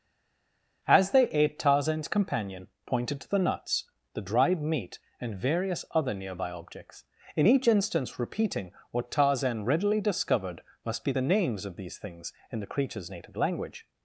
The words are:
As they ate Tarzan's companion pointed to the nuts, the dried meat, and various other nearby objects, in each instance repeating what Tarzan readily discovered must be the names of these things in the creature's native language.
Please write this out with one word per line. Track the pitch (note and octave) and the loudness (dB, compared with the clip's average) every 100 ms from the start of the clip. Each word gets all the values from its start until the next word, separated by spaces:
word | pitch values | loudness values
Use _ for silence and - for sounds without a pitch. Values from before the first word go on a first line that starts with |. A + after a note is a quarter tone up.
| _ _ _ _ _ _ _ _ - | _ _ _ _ _ _ _ _ 4
As | D#3 F#3 | 4 6
they | C4 B3+ | 4 4
ate | D3+ D3 - | 4 2 2
Tarzan's | C#3+ C#3+ C#3 D#3 D3+ | 2 4 2 -2 0
companion | G#3 G3+ A#2+ G2+ F#2 F#2 _ - | 0 0 -2 -2 -8 -14 _ -2
pointed | B2 A#2+ C#3+ | -2 0 -6
to | - | -2
the | G3 | 0
nuts, | E3+ F#2 - - - _ _ | 2 -2 -4 -6 -6 _ _
the | - | -10
dried | F#2+ A2+ C#3+ F3 | 0 2 4 2
meat, | D3+ D#3 F2+ - _ _ | 0 -2 -4 -14 _ _
and | A#2+ G2 | -6 -2
various | B2 E3+ F#3+ F3 - | -2 0 -2 -6 0
other | E3 C3 | 0 0
nearby | G2 F#2+ F2+ F2+ | -4 -6 -4 -4
objects, | F2+ E2+ - - - _ _ - - | -6 -10 -16 -16 -20 _ _ -6 2
in | D#3+ | 4
each | C4 F3+ | 6 4
instance | A2+ - D#3 B2+ - | 2 2 -2 -2 -4
repeating | A#2 - A2 A#2 F#2 - _ | -4 -2 -2 -2 -8 -14 _
what | A#2+ - | -4 -2
Tarzan | - C#3 C3+ B2+ A2+ | 0 2 2 0 0
readily | G#2 D#3 G3+ G#3+ | 0 0 2 0
discovered | G3+ - - A#2+ F#2 E2+ - _ | 0 -4 0 0 0 -8 -16 _
must | - - | -6 -4
be | - | -2
the | C3 | 0
names | B2+ G#3 D#3+ G2+ | 0 2 0 -2
of | G2 F2+ | -6 -6
these | F2+ - | -8 -8
things | G2 E2+ - _ _ | -10 -10 -14 _ _
in | A2+ | -8
the | G2+ | -4
creature's | - C3+ G#2 F2 | -4 -4 -6 -10
native | F2+ - G2+ | -12 -10 -2
language. | D#3 D#3+ F2 - - _ | -2 0 -6 -10 -20 _